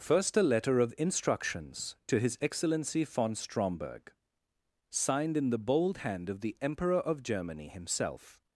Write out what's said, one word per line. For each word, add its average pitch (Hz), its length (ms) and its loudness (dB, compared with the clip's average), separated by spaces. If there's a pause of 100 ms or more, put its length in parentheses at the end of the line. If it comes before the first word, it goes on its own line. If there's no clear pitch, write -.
First 180 340 2
a 214 60 6
letter 127 380 4
of 117 180 4
instructions - 960 -2 (120)
to 123 100 4
His 117 240 2
Excellency 160 600 0
von 113 320 0
Stromberg, 80 760 -4 (760)
signed 151 480 0
in 135 140 4
the 117 80 2
bold 156 400 2
hand 92 280 -4
of 98 140 -4
the 110 180 -4
Emperor 180 420 0
of 151 200 -2
Germany 87 460 -4
himself. 82 760 -6 (140)